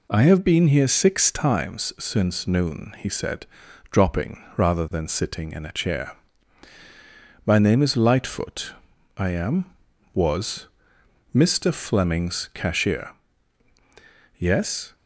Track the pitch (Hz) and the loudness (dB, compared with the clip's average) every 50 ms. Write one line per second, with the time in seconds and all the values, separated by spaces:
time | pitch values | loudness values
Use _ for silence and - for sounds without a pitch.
0 | _ _ - 107 131 165 190 185 190 190 165 165 175 151 139 143 139 127 - - | _ _ 2 4 6 6 6 6 4 2 4 4 4 6 4 4 4 2 0 2
1 | - - 190 - - - - - - 147 117 87 65 90 90 - - - - - | 2 0 2 2 -2 -2 -2 -2 0 0 0 0 -2 -6 -8 -10 -10 -10 -10 -12
2 | - - - 117 92 90 87 - - 95 90 90 90 82 76 - - - - - | -12 -4 -2 0 0 0 -2 -4 -4 0 0 0 0 -2 -4 -8 -12 -14 -16 -8
3 | - 98 - - - - - - - - - - - - - - _ - - 104 | -8 -6 -6 -4 -6 -6 -8 -8 -12 -20 -20 -20 -20 -20 -20 -20 _ 0 4 4
4 | 98 85 - 76 71 - - - - - - - 95 87 87 85 82 78 - 80 | 4 4 2 -4 -4 -6 -10 -18 -20 -10 -2 0 2 2 2 0 -2 -4 -4 -6
5 | 80 78 - - 92 - - - 80 80 82 80 78 78 - - - 92 82 64 | -6 -6 -4 -4 -4 -4 -4 -10 -10 -10 -10 -12 -12 -10 -10 -6 -4 -4 -4 -4
6 | 67 - - _ _ _ _ _ _ _ _ _ - - - - - - - - | -6 -10 -14 _ _ _ _ _ _ _ _ _ -20 -20 -20 -20 -20 -20 -20 -20
7 | - - - - - - _ _ _ - 107 107 104 104 110 131 147 135 - 120 | -20 -20 -20 -20 -20 -20 _ _ _ 2 4 6 6 6 6 4 4 2 2 2
8 | 113 117 127 131 - - - - - - _ - - - - - _ _ _ _ | 4 4 4 2 0 -4 -8 -8 -10 -10 _ -12 -14 -14 -14 -20 _ _ _ _
9 | _ _ _ - 98 92 90 85 85 104 170 190 180 - _ _ _ _ _ _ | _ _ _ -4 -4 -2 -2 -2 -2 -2 -2 -2 -4 -6 _ _ _ _ _ _
10 | _ _ _ 98 87 78 76 90 104 - - - - _ _ _ _ _ _ _ | _ _ _ 0 2 2 0 -2 -4 -8 -10 -12 -16 _ _ _ _ _ _ _
11 | _ _ _ _ _ _ - 123 156 185 - - - 185 - - - - 120 101 | _ _ _ _ _ _ 2 2 2 2 2 -2 -2 -2 -4 -4 -6 -2 0 0
12 | 92 87 82 85 87 87 - - - - _ - - 90 82 - - 104 80 60 | 2 0 0 -2 -2 -4 -6 -8 -12 -12 _ -6 -6 -4 -4 -2 -2 -2 -2 -4
13 | - - - _ _ _ _ _ _ _ _ _ _ _ _ _ _ _ _ - | -8 -14 -18 _ _ _ _ _ _ _ _ _ _ _ _ _ _ _ _ -20
14 | _ - _ _ _ _ _ _ 90 87 95 156 220 - - - - - _ _ | _ -20 _ _ _ _ _ _ 0 0 0 0 0 -4 -8 -10 -12 -16 _ _
15 | _ | _